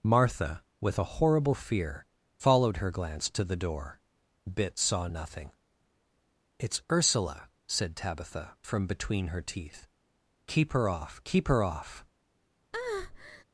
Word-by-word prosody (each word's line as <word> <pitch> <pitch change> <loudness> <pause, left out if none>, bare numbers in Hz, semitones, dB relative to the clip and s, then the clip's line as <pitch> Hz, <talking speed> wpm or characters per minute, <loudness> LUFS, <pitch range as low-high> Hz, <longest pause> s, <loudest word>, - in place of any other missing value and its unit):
Martha, 120 +1 +4 0.2
with - - -1
a - - -3
horrible 155 -3 +6
fear, 80 - -4 0.3
followed 125 -7 +6
her 95 +3 -2
glance 85 -4 -3
to 105 - -1
the 95 -1 -3
door, 85 -5 -6 0.5
bit 95 -1 -2
saw 85 0 +3
nothing. 80 -2 -9 1.1
"It's - - -2
Ursula," 170 -1 +4 0.2
said 80 0 0
Tabitha 85 -3 -7
from 100 -3 -2
between 95 0 -2
her 90 +2 -5
teeth. 80 -3 -10 0.6
"Keep 155 -2 +2
her 125 -6 +3
off! 85 -4 -5
Keep 185 0 +2
her - - +5
off!" - - -5
95 Hz, 125 wpm, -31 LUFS, 85-125 Hz, 1.1 s, horrible